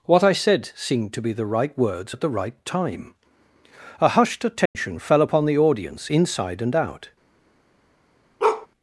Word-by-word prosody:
"What 175 +3 +6
I 195 -1 +7
said 200 0 +1
seemed 115 -7 -3
to 125 - -6
be 115 0 -2
the 110 0 -4
right 115 +7 -2
words 120 -5 -2
at - - -14
the - - 0
right - - -4
time. - - -5 0.8
A - - +6
hushed 235 +1 +2
attention 215 -5 -2
fell 155 -1 +4
upon 150 0 +2
the 150 -1 +1
audience, 150 -1 +1
inside 150 - 0
and 120 +1 -2
out. 285 - -2
150 Hz, 155 wpm, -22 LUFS, 115-180 Hz, 0.8 s, I